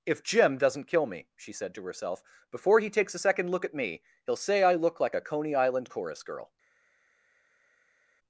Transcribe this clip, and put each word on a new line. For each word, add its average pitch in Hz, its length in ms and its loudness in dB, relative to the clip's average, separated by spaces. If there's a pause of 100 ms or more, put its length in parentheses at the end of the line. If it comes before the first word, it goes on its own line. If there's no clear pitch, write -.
"If 160 200 -2
Jim 180 340 4
doesn't 135 280 0
kill 160 200 2
me," 90 300 -12
she - 180 -18
said 95 220 -8
to 98 100 -12
herself, 90 380 -8 (260)
"before 202 300 4
he 214 100 -2
takes 202 240 0
a 175 60 -8
second 185 320 0
look 180 160 -2
at - 100 -8
me, 104 300 -4 (220)
he'll 120 100 -2
say 202 260 0
I 180 120 6
look 165 260 0
like 127 160 0
a 90 80 -2
Coney 151 320 -4
Island 127 340 2
chorus 82 340 -8
girl. 65 300 -12 (1800)